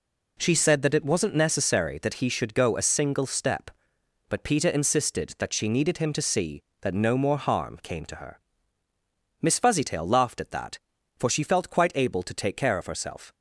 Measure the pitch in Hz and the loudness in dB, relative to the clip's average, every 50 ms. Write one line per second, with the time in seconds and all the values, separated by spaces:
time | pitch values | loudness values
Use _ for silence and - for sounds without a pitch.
0 | _ _ _ _ _ _ _ - - - 165 151 - 156 151 143 131 139 139 156 | _ _ _ _ _ _ _ -2 0 2 2 4 4 4 4 4 4 2 2 2
1 | 160 139 160 180 - 208 - 151 156 160 - 151 - - - 101 85 73 69 76 | 2 2 0 0 0 0 2 2 2 2 2 0 0 2 2 2 0 0 -4 -4
2 | - 110 - - 131 123 - - 127 110 - - 127 120 95 - - - - - | -4 -4 -2 -2 -2 -2 0 -2 -4 -2 2 2 2 2 2 0 0 0 0 2
3 | 147 143 139 - 135 131 - - - 135 101 71 _ - - _ _ _ _ _ | 0 0 0 -2 -2 -2 -4 -2 -2 -2 -2 -2 _ -14 -20 _ _ _ _ _
4 | _ _ _ _ _ _ 104 101 _ - 147 151 165 175 - 143 143 - - 151 | _ _ _ _ _ _ -6 -6 _ 0 0 2 2 2 2 2 0 2 0 0
5 | - - - - 90 - - - 104 - - - 113 107 110 131 151 160 170 - | 0 0 -2 -4 -6 -6 -4 -6 -4 -4 -2 -2 0 0 2 2 2 0 0 -2
6 | 160 156 147 - 143 - - 117 90 78 71 73 _ _ _ _ - 101 87 101 | -2 -2 -2 -2 -2 0 0 -2 -2 -2 -6 -12 _ _ _ _ -6 -2 0 2
7 | 110 113 123 131 139 143 147 139 - - 117 90 73 57 57 - - - 90 80 | 2 2 2 2 2 2 0 0 0 0 0 0 0 -6 -12 -16 -10 -10 -8 -8
8 | 71 - 78 - 71 - - _ _ _ _ _ _ _ _ _ _ _ _ _ | -8 -12 -14 -14 -14 -16 -16 _ _ _ _ _ _ _ _ _ _ _ _ _
9 | _ _ _ _ _ _ _ _ - 160 - - - 247 220 165 127 - - 82 | _ _ _ _ _ _ _ _ 0 0 2 4 4 4 4 4 0 -2 -4 -4
10 | 80 87 113 127 127 117 - - - _ - 69 62 57 - - _ _ _ _ | 0 2 4 4 4 2 -2 -10 -10 _ -6 -8 -8 -8 -14 -18 _ _ _ _
11 | _ _ _ _ - 120 - - 147 - 190 180 170 - - 180 170 175 - 139 | _ _ _ _ -2 0 0 0 0 2 2 0 0 0 2 2 2 2 2 0
12 | 131 117 - 90 92 - - - - 101 - - 143 127 101 87 - - 80 - | 0 0 0 -4 -6 -4 -8 -4 -4 -4 -2 0 0 0 0 0 -4 -6 -8 -6
13 | - 73 - - - - _ _ | -8 -8 -10 -12 -18 -20 _ _